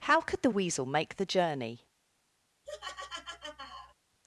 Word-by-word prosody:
How 300 +2 +8
could 380 +4 -3
the 270 - +6
Weasel 185 - +2
make 150 +4 0
the 195 - 0
journey? 145 -11 +1
175 Hz, 100 wpm, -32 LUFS, 140-230 Hz, -, How